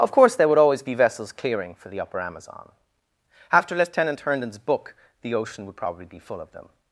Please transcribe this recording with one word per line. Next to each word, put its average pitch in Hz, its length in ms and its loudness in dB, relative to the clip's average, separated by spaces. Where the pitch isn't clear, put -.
Of 233 120 0
course 254 240 6
there 156 140 4
would 151 120 4
always 139 240 4
be 131 100 -8
vessels 113 380 0
clearing 98 420 -6
for - 160 -20
the 98 100 -8
upper 90 220 -6
Amazon. 85 480 -14
After 175 240 2
Lieutenant 170 440 0
Herndon's 123 400 -4
book - 340 -4
the 120 100 -4
ocean 110 320 -6
would 98 100 -14
probably 87 300 -8
be 87 140 -20
full 95 200 -12
of 78 120 -14
them. - 180 -20